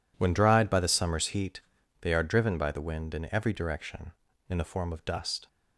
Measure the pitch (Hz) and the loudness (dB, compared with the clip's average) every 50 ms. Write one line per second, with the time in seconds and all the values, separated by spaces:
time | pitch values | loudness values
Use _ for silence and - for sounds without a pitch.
0 | _ _ _ _ 95 90 87 98 104 110 110 110 110 98 - 92 87 92 - - | _ _ _ _ 2 2 4 6 6 6 6 6 4 4 2 2 4 2 2 2
1 | 92 87 82 80 - - - 101 98 92 _ - _ _ _ _ _ _ _ _ | 2 0 0 -2 -2 -2 -2 -4 -4 -4 _ -14 _ _ _ _ _ _ _ _
2 | - 87 82 82 82 80 - 113 113 117 90 78 78 73 73 76 78 82 80 78 | -2 2 2 2 2 2 2 2 2 2 0 0 -2 -2 -2 -4 -6 -4 -4 -4
3 | 80 80 78 78 80 - - 107 - 117 101 - 90 82 76 76 - - - - | -6 -6 -6 -6 -6 -4 -4 -2 -2 -2 -2 -2 -4 -4 -4 -6 -8 -14 -14 -14
4 | 82 82 - _ _ _ _ _ _ - 92 85 80 - - 95 87 85 85 78 | -14 -16 -16 _ _ _ _ _ _ -4 -2 -2 -2 -2 -4 -6 -4 -4 -6 -6
5 | _ - 85 87 82 - - - - _ _ _ _ _ _ | _ -6 -6 -6 -6 -6 -8 -8 -10 _ _ _ _ _ _